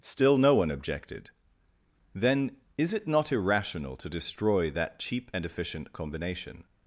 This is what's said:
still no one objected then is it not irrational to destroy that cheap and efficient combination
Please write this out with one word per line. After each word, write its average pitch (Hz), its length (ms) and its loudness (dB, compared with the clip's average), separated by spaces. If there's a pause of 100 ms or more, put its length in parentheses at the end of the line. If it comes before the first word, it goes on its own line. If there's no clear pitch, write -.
still 135 380 4
no 139 160 8
one 87 160 2
objected 69 580 -8 (840)
then 131 420 0 (180)
is 165 160 0
it 220 160 -4
not 151 240 2
irrational 95 680 0
to - 120 -10
destroy 85 640 0
that 80 260 -4
cheap - 360 -6
and 90 120 -4
efficient 85 480 -8
combination 82 720 -8 (240)